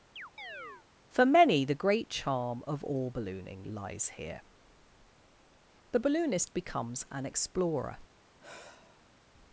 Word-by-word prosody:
For 255 - +6
many 275 - +8
the 145 - +1
great 200 +9 +1
charm 125 -3 -3
of 150 0 -5
all 130 -3 -4
ballooning 95 -2 -9
lies 100 -3 -5
here. - - -11 1.5
The 245 - +2
balloonist 285 - +1
becomes 125 -8 -5
an 135 -1 -7
explorer. 170 +3 -2
140 Hz, 95 wpm, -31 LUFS, 120-195 Hz, 1.5 s, many